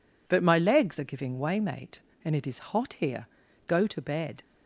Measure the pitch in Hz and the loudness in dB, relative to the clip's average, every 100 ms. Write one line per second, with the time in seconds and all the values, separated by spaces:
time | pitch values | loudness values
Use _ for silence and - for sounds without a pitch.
0 | _ _ _ 180 175 165 175 285 202 - | _ _ _ 4 6 6 6 4 2 -4
1 | 139 135 131 127 147 202 202 - - - | -8 -6 -6 -2 -2 0 -2 -6 -12 -20
2 | _ _ 165 151 135 120 - 208 269 - | _ _ -2 0 -2 -10 -4 -2 -2 -4
3 | 147 113 113 _ _ _ - 170 208 - | -4 -4 -10 _ _ _ 0 2 2 -2
4 | 139 151 156 131 _ _ | -4 -4 -4 -10 _ _